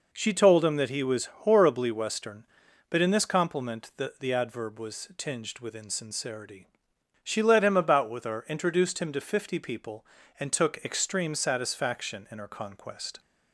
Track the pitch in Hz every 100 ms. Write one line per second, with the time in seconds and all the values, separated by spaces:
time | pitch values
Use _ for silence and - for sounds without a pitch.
0 | _ - 220 202 202 170 160 147 131 139
1 | 131 127 - - - 214 170 123 123 110
2 | 107 - 110 104 - _ _ _ _ 170
3 | 180 208 - 185 170 151 123 113 - -
4 | 135 _ 131 123 117 120 110 104 110 107
5 | - 190 156 123 107 - 117 110 107 -
6 | 113 - 127 107 107 98 92 _ _ _
7 | _ _ - 220 220 220 202 190 156 147
8 | 110 120 117 110 - 156 175 175 180 -
9 | 165 139 - 208 - 170 - 113 - 110
10 | _ _ _ _ 143 - 160 - - -
11 | - 190 165 147 156 127 123 - 131 120
12 | - 104 101 107 104 - 104 98 - 110
13 | - - _ _ _